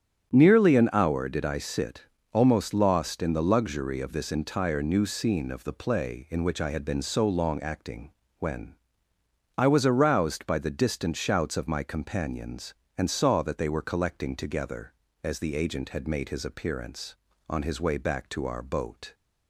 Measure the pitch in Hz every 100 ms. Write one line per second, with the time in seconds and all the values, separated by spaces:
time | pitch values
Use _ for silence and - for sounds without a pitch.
0 | _ _ _ 127 170 226 190 127 117 104
1 | 85 67 67 73 71 71 - - 62 -
2 | _ _ _ 107 127 113 - 104 101 90
3 | 71 - 85 80 82 113 104 73 67 65
4 | 65 71 - 78 78 - 90 73 76 95
5 | 104 - 120 92 65 65 - - - 107
6 | 64 60 67 82 87 82 78 76 73 71
7 | - - 107 87 82 73 71 76 - 58
8 | 67 _ _ _ 82 62 55 - _ _
9 | _ _ _ _ _ - 131 147 131 123
10 | 151 123 80 - - 80 76 71 123 -
11 | 90 78 - 98 76 - 76 73 73 78
12 | 76 101 73 62 58 62 - - _ -
13 | 90 - 143 95 76 73 78 78 - 87
14 | 87 _ 67 67 76 76 67 60 57 _
15 | _ _ 80 76 80 71 82 73 65 80
16 | 69 73 67 71 69 - 90 65 60 67
17 | - - _ _ - 80 82 76 85 71
18 | 80 67 - - 65 60 64 73 58 -
19 | - _ _ _